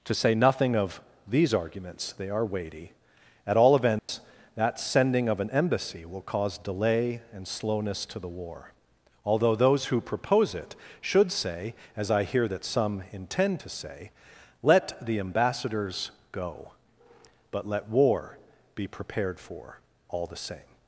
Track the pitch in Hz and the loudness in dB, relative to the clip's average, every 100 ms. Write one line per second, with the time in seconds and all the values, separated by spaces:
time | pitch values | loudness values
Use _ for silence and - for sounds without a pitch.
0 | - 110 120 113 127 127 131 113 98 - | -2 2 2 6 4 4 2 2 -2 -6
1 | - _ - 127 160 107 85 101 90 85 | -20 _ -2 0 2 2 -2 -10 -12 -10
2 | - - 98 104 113 95 80 80 85 _ | -12 -8 -6 -4 -2 -4 -8 -12 -18 _
3 | _ _ _ _ - 107 127 139 117 107 | _ _ _ _ 2 6 8 8 4 0
4 | - - - - _ - 117 - - 139 | -4 -14 -14 -20 _ -2 -2 -2 2 4
5 | 131 123 120 101 101 135 175 110 - 87 | 4 2 2 0 0 0 0 -2 -4 -12
6 | 82 95 - 104 101 - - 92 110 113 | -12 -12 -4 -2 -2 -4 -8 0 2 2
7 | 120 120 - 101 92 - 110 107 107 98 | 0 -6 -12 -14 -10 -6 -2 -2 -2 -6
8 | - 107 90 87 85 73 - _ _ _ | -8 -10 -10 -10 -12 -14 -18 _ _ _
9 | _ _ 104 107 117 110 127 139 - 120 | _ _ 0 4 4 6 4 4 0 -2
10 | - 104 - 208 220 87 - - - - | -2 -8 2 2 2 -2 -12 -18 -20 -12
11 | - 190 190 - 92 85 104 - - - | 0 2 2 0 -4 -6 -8 -12 -14 -8
12 | 104 107 98 127 113 92 - 127 107 101 | 0 2 2 0 0 -2 -2 0 0 -4
13 | 92 98 92 - 196 185 87 - 76 71 | -10 -14 -6 0 0 -2 -8 -12 -12 -14
14 | 98 _ - - - _ 131 185 - - | -18 _ -20 -20 -20 _ 6 6 4 -10
15 | 113 110 92 98 120 123 123 107 101 90 | -2 -2 0 2 2 0 -4 -4 -4 -6
16 | - _ _ 101 87 73 - _ _ _ | -10 _ _ -8 -8 -8 -18 _ _ _
17 | _ - - _ _ 101 101 104 107 113 | _ -20 -20 _ _ -8 -4 -4 0 4
18 | 139 95 - - - _ _ - 98 - | 4 2 -4 -18 -20 _ _ -8 -8 -8
19 | 98 - 98 87 - 85 58 - _ _ | -6 -4 -4 -6 -14 -16 -16 -20 _ _
20 | _ 87 87 85 - 85 - _ | _ -6 -6 -8 -12 -12 -16 _